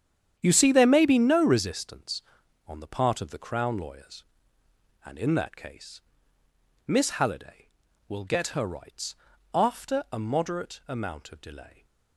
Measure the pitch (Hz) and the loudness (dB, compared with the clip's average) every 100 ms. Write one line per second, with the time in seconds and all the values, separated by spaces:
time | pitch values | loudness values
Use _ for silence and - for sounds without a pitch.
0 | _ _ _ _ 175 160 277 262 247 294 | _ _ _ _ 2 6 6 6 8 6
1 | 311 254 240 330 294 120 95 - - 67 | 6 6 6 4 4 4 0 -8 -14 -16
2 | - - _ _ _ _ - 78 76 - | -12 -12 _ _ _ _ -16 -16 -12 0
3 | 127 113 80 78 - 117 120 110 78 67 | 0 0 -8 -12 -8 -4 -2 -4 -8 -14
4 | - - _ _ _ _ _ _ _ _ | -20 -20 _ _ _ _ _ _ _ _
5 | - 69 120 160 73 - 73 - - - | -18 -6 -2 0 -2 -12 -18 -16 -20 -20
6 | _ _ _ _ _ _ _ _ - 214 | _ _ _ _ _ _ _ _ -2 0
7 | 277 - 131 82 - - _ _ _ _ | 0 -2 -2 -2 -14 -20 _ _ _ _
8 | _ 101 95 113 113 160 104 78 - - | _ -10 -4 -4 -2 -4 -6 -8 -14 -14
9 | - - _ _ _ 165 226 - - 269 | -14 -14 _ _ _ 0 0 -2 -6 -6
10 | - 117 110 143 170 175 - - - 123 | -4 -8 -2 -2 -2 -6 -10 -16 -10 -6
11 | 101 76 - - - 69 67 _ _ _ | -6 -8 -16 -18 -16 -16 -20 _ _ _
12 | _ | _